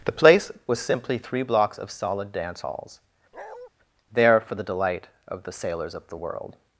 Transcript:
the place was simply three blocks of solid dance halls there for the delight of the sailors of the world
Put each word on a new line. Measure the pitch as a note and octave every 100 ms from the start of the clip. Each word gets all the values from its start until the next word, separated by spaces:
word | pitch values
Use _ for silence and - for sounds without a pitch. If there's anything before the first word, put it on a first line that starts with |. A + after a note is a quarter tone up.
the | -
place | - D#3 F#3+ - -
was | - A#2+
simply | - C3 - A#2+
three | - B2+
blocks | B2 A2 G#2 -
of | G#2
solid | - G2 G2 G2+
dance | F#2+ F2 F2
halls | C2 - - - _ _ _ E4+ - B4 B4 _ _ _ _
there | A2+ A#2 A2+
for | - G#2
the |
delight | G2+ F#2 F#2+ F2 - _ -
of | F#2+
the | F#2
sailors | - F#2+ E2+ E2
of | F2 -
the |
world | E2 E2+ - - - _